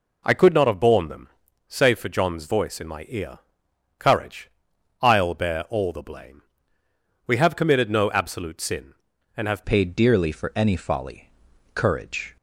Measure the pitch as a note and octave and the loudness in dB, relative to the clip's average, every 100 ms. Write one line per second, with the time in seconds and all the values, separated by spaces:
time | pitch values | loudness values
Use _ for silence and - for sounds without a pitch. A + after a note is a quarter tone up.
0 | _ _ - B2 F#3+ D#3 C3 G2 A#2 A2 | _ _ -2 4 6 6 2 4 4 4
1 | D#2+ - B1+ _ _ _ _ - C3+ A2 | 0 -10 -18 _ _ _ _ 2 2 2
2 | G2+ G#2 F#2 E2+ D#2 A2 E2 - D#2+ D#2 | -4 -2 -2 -2 -4 -2 -2 -8 -12 -12
3 | - A2+ D2+ - _ _ _ _ _ _ | -10 -10 -10 -12 _ _ _ _ _ _
4 | C#3 A2+ - - - _ _ _ _ _ | 2 2 0 -18 -20 _ _ _ _ _
5 | B2 G#2+ F2+ E2 F2 D#2+ - G#2+ F#2 D#2 | 2 4 2 -2 -4 -4 -4 -4 -4 -6
6 | C2+ C#2 B1 C#2 _ _ _ _ _ _ | -14 -18 -18 -20 _ _ _ _ _ _
7 | _ _ - A#2 E3 - E3 C3 A2 G#2+ | _ _ -4 2 2 2 2 2 2 2
8 | G#2 G2+ E2+ - E2+ - - D#2+ C2+ _ | 2 0 -4 -8 -12 -10 -8 -8 -10 _
9 | _ _ _ - G#2 G#2 - G#2+ F2+ F2 | _ _ _ -8 -6 -6 0 0 0 2
10 | A#2 A2 E2 D2+ - - G#2+ F2 - C#2+ | 2 2 0 -6 -8 -2 0 -2 -4 -6
11 | C2 A#1+ _ _ _ _ _ - A2 C#2 | -6 -16 _ _ _ _ _ -2 -2 -2
12 | G#1 - - _ | -8 -12 -12 _